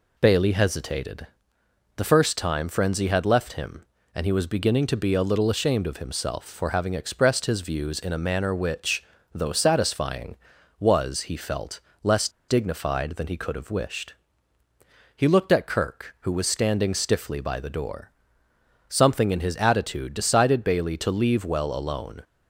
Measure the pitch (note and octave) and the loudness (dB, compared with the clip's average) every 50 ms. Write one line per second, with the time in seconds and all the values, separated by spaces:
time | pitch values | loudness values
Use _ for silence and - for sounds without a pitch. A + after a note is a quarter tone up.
0 | _ _ _ _ - A2 G2 F2+ F#2 G#2 G2 F2+ G#2+ F2+ - D#2 C#2+ - - C#2 | _ _ _ _ 6 6 6 6 4 2 4 4 2 2 0 -4 -6 -6 -6 -6
1 | C2+ - - - - - _ _ _ _ _ _ _ _ _ _ _ _ _ - | -6 -8 -12 -14 -16 -18 _ _ _ _ _ _ _ _ _ _ _ _ _ -6
2 | - - D#3+ D#3 D#3 - - - - F2 D#2 D2+ D#2 E2+ - - G2 G2 F#2+ F#2+ | 2 4 6 6 6 4 -2 -2 -2 -2 0 0 -2 -2 0 0 2 2 2 0
3 | G2 F2+ F#2+ F#2 F2 G2+ G#2+ - - - - - C#2 G#1 - - _ _ _ _ | 0 2 2 2 4 4 4 4 2 -2 -10 -10 -10 -10 -12 -18 _ _ _ _
4 | _ _ _ - E2 G2 F#2+ F#2+ F2+ D#2+ G#2+ G2 F2 A2+ A#2 C3 C#3+ - C#3 G#2+ | _ _ _ -4 0 0 0 0 0 -2 -4 0 2 2 2 2 2 0 -2 0
5 | G#2 G2 F#2+ F#2 F#2+ G2 G2+ G#2 G#2+ A2 G#2+ - - D3+ C3 A2 F#2 E2 D2 - | 0 2 2 2 2 2 2 2 2 2 0 0 0 0 0 0 0 -2 -6 -6
6 | - C2 - - - B1+ - - - - - - F2+ F2 - F2+ F2+ F#2 F#2 E2 | -10 -8 -6 -6 -4 -4 -6 -6 -10 -12 -8 -4 -4 -2 0 -2 -2 -2 -4 -6
7 | - - - - C3 B2+ C3 - - - A#2 G2 F2+ - D#2+ D2+ D2 D2+ D2+ - | -6 -8 0 2 2 4 4 2 -2 -2 -2 -2 -2 -4 -4 -4 -4 -4 -6 -6
8 | - F2+ E2+ D#2+ E2 F2+ F2+ F#2+ G2 G2 F#2+ F2+ F2+ E2+ D#2 - - - - - | -4 -4 -4 -2 -2 -2 -2 0 0 -2 -2 -2 -2 -2 -4 -4 -4 -6 -6 -6
9 | _ _ _ _ _ _ _ E2 E2+ D2 - - - D#3 E3 D3 F2+ - - - | _ _ _ _ _ _ _ -4 -4 -2 -2 2 2 2 2 2 0 -2 -2 -4
10 | D2 C2+ C2 - - - - _ _ - _ _ _ _ _ _ G2+ A2 G2+ D#2+ | -4 -4 -6 -8 -10 -14 -14 _ _ -20 _ _ _ _ _ _ 4 4 4 4
11 | B1+ C2 C#2+ - - - E2 D2 - - - C2 A1 - - - _ _ _ _ | 2 -2 -6 -8 -6 -6 -8 -8 -6 -6 -6 -6 -6 -10 -14 -18 _ _ _ _
12 | - G2+ G#2+ G#2+ - - _ _ _ _ B2 B2 A2 F2+ D#2+ - - D2+ C#2 C2 | 2 2 2 2 2 -4 _ _ _ _ 0 2 2 0 -6 -4 -2 -2 -2 -2
13 | C#2 D#2 E2 - D#2+ E2 F#2 - - - - - - - G#2 F#2+ - - - - | -2 -4 -6 -8 -6 -6 -6 -6 -4 -6 -6 -6 -8 -4 -4 -4 -4 -4 -8 -10
14 | - - - _ _ _ _ _ _ _ _ _ _ _ _ _ _ _ _ _ | -10 -12 -16 _ _ _ _ _ _ _ _ _ _ _ _ _ _ _ _ _
15 | _ _ _ _ C#3 D3 E3+ F#3+ F#3 - F3+ A2+ - - - - D#2+ - - _ | _ _ _ _ 2 6 6 4 6 4 2 2 2 -2 -2 -2 -2 -2 -6 _
16 | - - _ _ - F#2+ F2+ F2+ F#2+ - - - A#2 G#2+ G#2+ G2+ G2+ G2 F#2+ - | -20 -20 _ _ -4 -4 -2 -2 -2 -2 0 0 0 0 2 2 0 0 0 -2
17 | - - G#2+ - - - D2+ C#2+ C#2 D2 B1+ B1+ C2+ C#2 C2+ D#2 C#2 G1+ - - | 0 0 0 0 0 -6 -6 -4 -4 -4 -6 -4 -6 -6 -6 -6 -6 -6 -8 -12
18 | - _ _ _ _ _ _ _ _ _ _ _ _ _ _ _ _ _ - - | -14 _ _ _ _ _ _ _ _ _ _ _ _ _ _ _ _ _ 4 6
19 | C3+ C3+ C3 - A2+ G2+ F#2+ F2 D#2+ F2+ E2 - G#2+ A#2 A#2+ A2 - - - C#2+ | 6 6 6 4 2 2 2 0 -2 -4 -2 2 2 2 2 2 0 -4 -6 -8
20 | C2 B1+ D2 - - - - A#2 A#2+ B2+ C3+ B2 G#2+ G2 F2+ F2 E2+ E2+ E2 E2 | -8 -6 -6 -4 -2 2 4 4 6 4 2 2 2 0 0 0 0 -2 -4 -2
21 | - G#2 F#2+ G2+ A#2+ A#2+ A#2+ A2+ F#2+ E2+ D#2+ D2+ D2+ D2 B1 C2+ C#2 D2+ D2 C2+ | -2 -2 0 2 2 2 2 0 0 -2 -2 -2 -2 -2 -4 -4 -4 -4 -4 -6
22 | A1+ G1+ - - - _ _ _ _ | -8 -10 -14 -16 -18 _ _ _ _